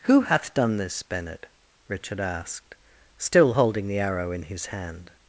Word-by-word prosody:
"Who 275 +2 +8
hath 165 -11 +1
done 115 -5 +2
this, 95 -3 -4
Bennet?" 85 -3 -8 0.4
Richard 105 - -7
asked, 90 -4 -6 0.4
still - - +6
holding 105 -3 +2
the 100 0 -2
arrow 90 -3 -2
in 90 -2 -7
his 85 +3 -8
hand. 90 -3 -10
95 Hz, 160 wpm, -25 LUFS, 90-105 Hz, 0.4 s, Who